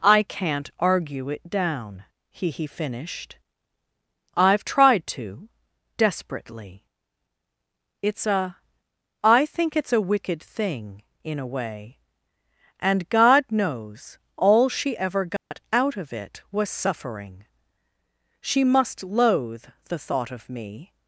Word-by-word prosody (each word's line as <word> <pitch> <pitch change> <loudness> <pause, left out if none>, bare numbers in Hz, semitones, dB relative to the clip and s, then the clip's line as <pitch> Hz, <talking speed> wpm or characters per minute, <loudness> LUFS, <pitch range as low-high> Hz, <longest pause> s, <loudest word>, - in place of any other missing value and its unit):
"I 210 +1 +7
can't 150 -8 -4
argue 160 -7 0
it 150 +4 -7
down," 140 - -4 0.2
he 180 - -4
he 160 0 -6
finished. 150 0 -8 1.0
"I've 190 +3 +5
tried 265 - +6
to, 115 - -11 0.5
desperately. 115 - -3 1.2
It's 210 +2 -2
a 190 -3 -1 0.7
I 235 +6 +8
think 325 +1 -2
it's 295 -5 -2
a 215 -5 +2
wicked 185 -6 -2
thing, 115 - -6 0.2
in 155 -2 -5
a 130 - -6
way. 115 -2 -8 0.8
And 190 -2 0
God 250 +5 +7
knows 130 - -4 0.2
all 220 +7 +6
she 260 -1 -2
ever 190 +1 -1
got 200 +3 -9
out 260 +3 +2
of 165 -10 -9
it 105 -4 -10
was 210 -1 -1
suffering. 105 - -5 1.0
She 270 - +1
must 260 -5 +2
loathe 185 - +1 0.2
the 175 - -5
thought 130 -3 -4
of 125 -2 -13
me." 120 - -11
180 Hz, 120 wpm, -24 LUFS, -, 1.2 s, I